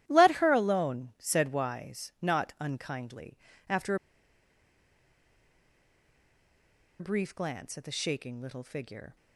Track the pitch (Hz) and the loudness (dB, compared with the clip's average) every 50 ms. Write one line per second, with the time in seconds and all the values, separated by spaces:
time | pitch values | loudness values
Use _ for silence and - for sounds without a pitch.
0 | _ - 285 320 359 370 294 - 330 320 285 240 208 196 196 185 165 143 127 123 | _ 6 8 10 10 10 8 4 4 4 6 4 4 4 2 2 2 0 -2 -4
1 | 127 123 - _ - - - 165 151 139 135 139 131 123 120 120 110 131 123 - | -8 -12 -16 _ -6 0 2 2 2 2 0 -2 -2 -2 -4 -8 -10 -14 -14 -14
2 | - - _ _ - 175 170 151 - - - _ 151 147 139 127 - - 143 127 | -14 -14 _ _ -2 0 0 0 0 -4 -8 _ -6 -6 -6 -6 -8 -8 -8 -8
3 | 123 117 135 - - - - _ _ - - - _ - 196 185 - - 196 190 | -8 -12 -14 -16 -16 -18 -20 _ _ -20 -20 -20 _ -2 -2 -2 0 -2 -4 -4
4 | _ _ _ _ _ _ _ _ _ _ _ _ _ _ _ _ _ _ _ _ | _ _ _ _ _ _ _ _ _ _ _ _ _ _ _ _ _ _ _ _
5 | _ _ _ _ _ _ _ _ _ _ _ _ _ _ _ _ _ _ _ _ | _ _ _ _ _ _ _ _ _ _ _ _ _ _ _ _ _ _ _ _
6 | _ _ _ _ _ _ _ _ _ _ _ _ _ _ _ _ _ _ _ - | _ _ _ _ _ _ _ _ _ _ _ _ _ _ _ _ _ _ _ -12
7 | 170 170 208 208 190 - - - 180 156 127 87 117 - - 156 - 151 143 - | -4 0 0 0 0 -2 -4 -6 -4 -4 -4 -6 -10 -12 -14 -12 -10 -8 -6 -4
8 | - 165 147 131 - 123 123 120 127 131 - 127 123 - - 147 123 - 104 107 | -2 -2 -2 -4 -6 -10 -10 -10 -10 -10 -10 -12 -12 -10 -10 -10 -10 -10 -14 -14
9 | - - - _ _ _ _ | -14 -16 -20 _ _ _ _